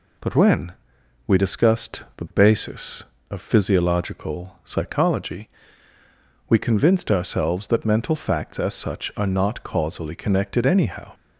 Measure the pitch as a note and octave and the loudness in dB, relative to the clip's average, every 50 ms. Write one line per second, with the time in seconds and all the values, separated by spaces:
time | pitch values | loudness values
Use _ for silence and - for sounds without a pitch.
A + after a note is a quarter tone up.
0 | _ _ _ _ - A2+ - C3+ F#3+ A3 C#3 E2+ F2 F2 - _ _ _ _ _ | _ _ _ _ -6 0 2 4 4 4 4 2 -2 -10 -12 _ _ _ _ _
1 | _ _ _ _ _ - G2+ F2+ G2 - - - B2 A2+ A2+ - - - - - | _ _ _ _ _ 2 4 4 4 2 0 2 2 2 2 2 -2 -8 -8 -12
2 | - - _ - F2 - - - G2+ G#2+ G#2+ - - - - - - - - - | -16 -18 _ -12 -12 -4 2 4 6 6 6 4 0 -4 -4 -8 -6 -6 -6 -8
3 | - _ _ _ _ _ G#2 F#2 - - - A2 F#2 - G2 F2+ F2 F2 F2 F2 | -12 _ _ _ _ _ -10 -10 -4 2 2 2 4 4 2 2 2 2 0 0
4 | F2 - F#2+ - - D#2+ D#2 F2 F2+ F#2 - _ _ - - - E2+ - - - | -2 -4 -12 -10 -8 -6 -6 -6 -8 -12 -16 _ _ -6 -4 -4 -4 -4 -2 -2
5 | D#3+ F3+ D3 G2+ - - F2+ F#2+ G#2+ _ _ _ - - _ _ _ _ _ _ | 0 0 0 -4 -6 -8 -10 -10 -12 _ _ _ -20 -20 _ _ _ _ _ _
6 | _ _ _ _ _ _ _ _ _ _ A#2 G#2+ - A#2+ A2+ G2+ A#2 E3+ G3 F3 | _ _ _ _ _ _ _ _ _ _ 2 2 2 0 0 4 4 4 2 2
7 | - - G#2+ F2+ F2 - - F2+ D#2 E2 F2 G2 G#2 - A#2 A2 - A2 G#2+ A2+ | 2 0 0 0 0 -2 -2 0 0 0 -2 -4 0 -2 -2 0 2 0 0 0
8 | A#2 - D#3 - - - F2 D#2 D#2 - - - F2 G2 - - - E2 C#2+ - | 0 -2 -4 -4 -2 -2 -2 -2 -4 -6 -6 -4 -2 -2 -2 -2 -4 -4 -6 -6
9 | - - - - G#2 G2 F#2+ F#2+ F#2+ G2+ A2 - _ - - F2+ D#2 D#2+ - - | -8 -10 -4 -4 -2 0 0 0 0 -2 -4 -6 _ -4 -2 -2 -2 -2 -4 -6
10 | D#2+ D2+ E2+ - - A2+ F#2+ F#2+ G2 - - A#2+ A2+ C3+ F3+ G3 D3+ F2+ - - | -8 -8 -8 -6 -2 0 0 0 0 0 -2 0 2 2 2 2 2 0 -2 -8
11 | - - - _ _ _ _ | -14 -16 -20 _ _ _ _